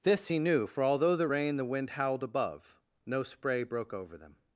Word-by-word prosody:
This 200 0 +4
he 165 -1 +1
knew, 160 -1 +3
for 135 - -3
although 150 +6 +4
the 170 -1 +2
rain 145 -1 +1
the 130 - -1
wind 135 +1 -3
howled 135 -1 -1
above, 130 - -4 0.3
no 130 +2 -1
spray 130 -1 -2
broke 115 -1 -6
over 90 -3 -11
them. 75 -1 -23
135 Hz, 210 wpm, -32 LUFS, 125-150 Hz, 0.3 s, This